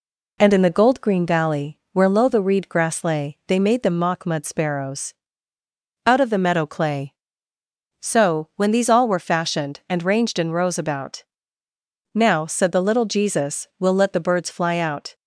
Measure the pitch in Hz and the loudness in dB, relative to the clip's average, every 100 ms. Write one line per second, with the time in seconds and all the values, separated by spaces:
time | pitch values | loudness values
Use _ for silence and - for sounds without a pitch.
0 | _ _ _ _ 208 196 185 165 226 254 | _ _ _ _ 4 6 4 4 2 2
1 | 214 185 170 170 160 147 143 - _ 185 | -2 0 0 0 0 -2 -6 -12 _ 2
2 | 190 202 254 240 190 196 175 170 160 - | 2 4 2 2 0 -2 -2 -2 -2 -2
3 | 175 156 143 - - 185 202 247 202 170 | -4 -2 -4 -10 -2 0 2 2 0 0
4 | 175 180 175 160 - - 151 143 135 139 | -2 -2 -4 -6 -4 -4 -4 -4 -8 -10
5 | - _ _ _ _ _ _ _ _ _ | -12 _ _ _ _ _ _ _ _ _
6 | - 254 254 208 180 175 151 - 156 143 | 0 2 2 0 0 0 -2 -2 -2 -2
7 | 139 _ _ _ _ _ _ _ _ _ | -8 _ _ _ _ _ _ _ _ _
8 | - 233 196 156 156 - 208 233 240 233 | -2 2 2 0 -6 -2 0 2 4 2
9 | 247 180 - 165 165 165 143 143 _ 180 | 2 -2 0 -2 -2 -4 -6 -10 _ -2
10 | 170 214 233 - 165 165 180 170 156 143 | 0 0 0 -2 -2 -2 -2 -2 -4 -6
11 | 131 - _ _ _ _ _ _ _ _ | -10 -16 _ _ _ _ _ _ _ _
12 | _ 208 226 160 160 - 185 185 190 233 | _ 0 2 2 -2 -2 0 0 0 0
13 | 220 202 208 165 143 - - _ 185 190 | 0 -2 0 -2 -4 -6 -12 _ 0 2
14 | 196 180 165 180 165 - 170 170 165 143 | 0 0 0 -2 -4 -4 -2 -2 -2 -6
15 | - _ | -12 _